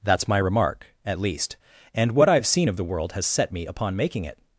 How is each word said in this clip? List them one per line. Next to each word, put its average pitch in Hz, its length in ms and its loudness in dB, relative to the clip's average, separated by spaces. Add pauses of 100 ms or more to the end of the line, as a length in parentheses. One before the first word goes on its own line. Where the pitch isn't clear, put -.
That's 98 240 2
my 101 120 4
remark, 95 500 0 (200)
at 92 120 -4
least, 92 380 -4 (380)
and 117 160 2
what 143 180 6
I've 143 160 4
seen 175 240 2
of 101 80 0
the 92 80 -4
world 85 300 -4
has 95 120 -6
set - 280 -2
me 85 120 -6
upon 95 300 -6
making 107 300 -4
it." 69 120 -12 (220)